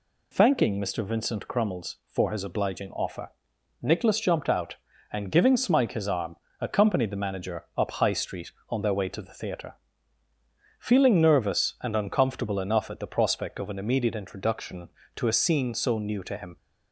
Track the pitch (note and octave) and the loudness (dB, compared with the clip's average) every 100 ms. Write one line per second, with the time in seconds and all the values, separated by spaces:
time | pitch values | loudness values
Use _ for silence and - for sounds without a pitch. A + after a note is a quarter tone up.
0 | _ _ _ - A#3+ C#4 B2 G2+ G2+ - | _ _ _ 4 4 6 2 0 -4 -4
1 | G2+ A2+ - G#2+ - B2 A2 F2+ - - | -4 -4 -4 -6 -4 -2 -2 -4 -10 -16
2 | _ - G2+ G#2 F#2+ G2+ G2+ F#2 G2 - | _ 0 0 0 -4 -2 -2 -4 -10 -6
3 | F#2 - F#2+ _ _ _ _ _ A#2+ E3+ | -6 -6 -12 _ _ _ _ _ 0 2
4 | A3+ G3 - E3 - G2 E2+ - _ _ | 2 0 0 0 0 -2 -2 -12 _ _
5 | _ G#2+ G2+ D3+ A#3 C4 - D#3 A#2 A2+ | _ -6 2 4 4 2 2 2 2 -2
6 | G2 F2 E2 E2+ _ _ B2 - G#3+ D#3+ | -2 -2 -4 -10 _ _ 0 4 4 4
7 | G#2+ G2 G2+ F#2+ F2+ E2+ _ - A2+ - | 0 -2 -4 -4 -6 -8 _ -2 -2 2
8 | A2+ G2+ - F2+ E2+ _ _ A2 G#2 G2 | 0 0 -6 -8 -10 _ _ -2 0 0
9 | F#2+ - F#2+ - G#2+ E2+ F2 - _ _ | -2 -4 -12 -10 -8 -8 -12 -18 _ _
10 | _ _ _ _ _ _ _ _ - C4 | _ _ _ _ _ _ _ _ 2 6
11 | C4+ F#3+ D#3+ D3 G2+ F2+ - - A#2+ G#2+ | 6 6 6 6 4 0 -4 -4 -2 -2
12 | G2+ - C3+ - G#2+ G2 F#2+ A2 - G#2 | 0 0 0 0 -4 -2 0 0 0 -10
13 | G2+ - A2 - - - G2 G2 G#2 C3 | -4 0 0 0 -6 -6 -8 -4 -2 0
14 | A#2+ G#2+ G2 G2+ A2 A2 - F#2 F2 _ | 0 -2 -10 -4 -2 -2 -8 -10 -12 _
15 | _ - A#2+ - - D#3 B2+ A2 C3 A2 | _ -4 0 0 0 0 0 -2 -2 -2
16 | G#2 G#2 - G2 F2+ F2 _ _ _ | -2 -4 -4 -8 -10 -16 _ _ _